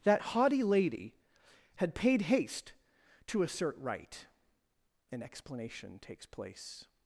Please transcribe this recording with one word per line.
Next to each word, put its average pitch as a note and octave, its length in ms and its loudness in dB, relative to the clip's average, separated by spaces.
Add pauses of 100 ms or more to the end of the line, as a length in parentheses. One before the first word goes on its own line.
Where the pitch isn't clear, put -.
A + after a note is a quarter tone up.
That G#3 180 6
haughty C4 420 2
lady F#3+ 520 2 (600)
had F3 200 0
paid B3 280 4
haste E3 500 0 (540)
to G3+ 160 0
assert D#3+ 340 -2
right. - 500 -8 (840)
An B2 100 -8
explanation A2+ 800 -10
takes - 260 -16
place. - 600 -12 (200)